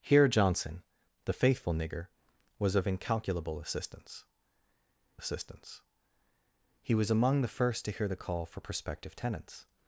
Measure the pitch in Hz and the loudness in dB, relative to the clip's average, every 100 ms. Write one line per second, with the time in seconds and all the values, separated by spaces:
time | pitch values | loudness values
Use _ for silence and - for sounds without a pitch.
0 | - 143 139 113 98 90 80 85 _ _ | 6 6 8 6 4 2 -4 -10 _ _
1 | _ _ - - 131 131 - 80 80 80 | _ _ -6 2 2 2 0 -2 -2 -6
2 | 85 _ _ _ _ _ 101 98 95 92 | -10 _ _ _ _ _ 2 2 0 -4
3 | - 113 - 87 80 78 76 76 - - | -2 -2 0 -4 -4 -6 -6 -6 -8 -14
4 | - - - _ _ _ _ _ _ _ | -16 -20 -20 _ _ _ _ _ _ _
5 | _ - - 82 - - - - _ _ | _ -14 -8 -8 -8 -16 -18 -20 _ _
6 | _ _ _ _ _ _ _ _ - 110 | _ _ _ _ _ _ _ _ 0 2
7 | 107 110 123 143 123 - 123 113 - - | 4 4 4 2 0 0 0 0 -6 -4
8 | 104 95 - 87 82 - - - - 78 | -4 -4 -4 -4 -6 -10 -8 -8 -6 -8
9 | 78 - 123 90 - - - _ | -10 -6 -6 -6 -10 -20 -20 _